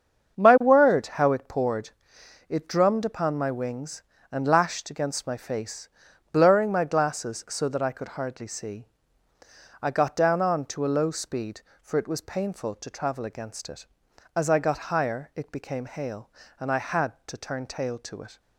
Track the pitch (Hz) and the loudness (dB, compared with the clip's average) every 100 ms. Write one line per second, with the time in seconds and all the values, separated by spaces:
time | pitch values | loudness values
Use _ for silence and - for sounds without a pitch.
0 | _ _ _ - 208 254 247 269 285 160 | _ _ _ 6 8 8 8 8 8 6
1 | - - 143 135 _ 143 123 110 107 _ | 0 2 2 2 _ -2 0 -2 -6 _
2 | _ - - - _ 156 - 170 190 220 | _ -20 -20 -20 _ -6 -2 2 2 2
3 | 214 - 160 147 135 123 123 123 147 - | -4 -2 -2 0 -2 -2 -6 -6 -10 -14
4 | _ _ _ 135 139 165 175 - - 151 | _ _ _ -4 4 4 2 -6 -10 -6
5 | 143 - - 123 - 120 110 - - _ | -4 -4 -8 -10 -6 -6 -6 -14 -18 _
6 | _ _ _ 156 170 202 214 190 156 160 | _ _ _ 4 6 6 2 -2 0 0
7 | 151 - 120 113 - - 143 135 135 - | 0 -4 -10 -10 -12 -4 -4 -2 -4 -6
8 | 135 - 131 127 113 - 110 104 120 _ | -12 -8 -8 -8 -14 -10 -12 -12 -16 _
9 | _ _ _ _ _ - - - 139 139 | _ _ _ _ _ -20 -20 -8 -4 0
10 | 143 - 165 170 185 165 135 - 143 143 | 0 2 2 4 0 0 -4 -4 -2 0
11 | 156 156 - 127 110 107 _ _ - 151 | 0 -4 -8 -6 -8 -12 _ _ -4 -4
12 | 143 156 - 185 196 185 113 104 110 - | -2 -8 -6 -6 -6 -6 -8 -8 -14 -6
13 | 143 131 110 - 110 - - 71 - _ | -6 -6 -10 -10 -12 -12 -14 -16 -18 _
14 | _ _ _ 170 156 156 156 143 - 165 | _ _ _ -4 2 2 2 -2 -4 -2
15 | 131 117 147 - - 143 - 131 123 - | -2 -4 -8 -12 -10 -12 -8 -8 -8 -10
16 | 135 107 117 _ - _ 131 131 - 175 | -8 -10 -16 _ -20 _ -4 -2 -2 -2
17 | 135 _ - 127 - 135 127 - 127 120 | -2 _ -18 -16 -10 -8 -8 -6 -6 -6
18 | - 101 107 - _ | -12 -14 -16 -20 _